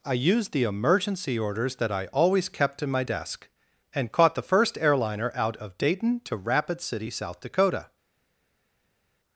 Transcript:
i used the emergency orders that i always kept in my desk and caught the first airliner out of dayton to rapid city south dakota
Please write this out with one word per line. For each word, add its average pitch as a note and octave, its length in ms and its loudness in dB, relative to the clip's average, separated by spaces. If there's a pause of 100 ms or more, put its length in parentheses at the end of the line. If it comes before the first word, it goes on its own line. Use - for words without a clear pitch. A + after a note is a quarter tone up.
i C#3 100 -2
used F3 380 2
the C3+ 120 2
emergency C3 720 0
orders A2 380 -2
that A2 160 -2
i F#2+ 160 -4
always F3+ 420 2
kept - 320 0
in C#3 80 -2
my C3 140 0
desk G#2+ 480 -6 (440)
and A#2+ 200 -4
caught E3 220 6
the C#3+ 80 -2
first - 360 2
airliner A#2+ 560 0
out A2+ 220 -2
of G2+ 200 -12
dayton A3+ 440 0
to - 160 -6
rapid C3+ 440 -2
city A2+ 300 -6
south F2+ 300 -8
dakota F3 500 0 (1400)